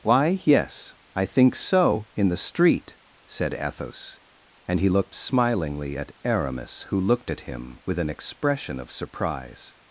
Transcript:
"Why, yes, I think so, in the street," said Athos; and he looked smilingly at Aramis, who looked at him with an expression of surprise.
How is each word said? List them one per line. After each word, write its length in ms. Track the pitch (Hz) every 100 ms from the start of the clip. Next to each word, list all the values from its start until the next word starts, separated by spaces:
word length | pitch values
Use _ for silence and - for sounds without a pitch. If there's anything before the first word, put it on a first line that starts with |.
"Why, 380 | 107 127 156 185
yes, 500 | - 131 69 - - - _
I 100 | 95
think 300 | 95 - 127
so, 520 | - - 185 151 101 107
in 140 | - 98
the 80 | 87
street," 600 | - - 175 98 - - _ _ -
said 260 | - 78
Athos; 680 | - 73 - 64 - - - _ _ _ _ -
and 120 | 90
he 100 | 95
looked 260 | 95 -
smilingly 840 | - - 127 120 113 78 73 71 69
at 160 | 71 -
Aramis, 600 | 120 107 69 64 60 -
who 180 | - 98
looked 300 | 95 120 -
at 200 | 76 -
him 320 | 64 62 60 -
with 100 | 85
an 140 | 78
expression 680 | 71 - - 147 139 - 67
of 120 | 64
surprise. 840 | - - - 90 71 62 55 - - _